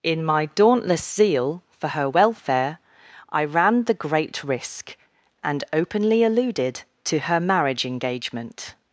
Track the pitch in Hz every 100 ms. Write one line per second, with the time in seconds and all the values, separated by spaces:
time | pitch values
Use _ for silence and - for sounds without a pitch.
0 | 165 160 160 156 151 - 220 247 - -
1 | - - 214 139 131 175 _ _ 151 151
2 | 139 160 214 220 - 131 135 160 _ _
3 | - - - 151 151 160 185 240 233 202
4 | 151 156 156 - 139 127 - - - -
5 | _ _ _ _ - 147 - 156 170 208
6 | 214 226 226 220 254 196 127 127 - _
7 | - 156 135 170 180 185 143 120 127 127
8 | 127 123 - 120 117 - - - _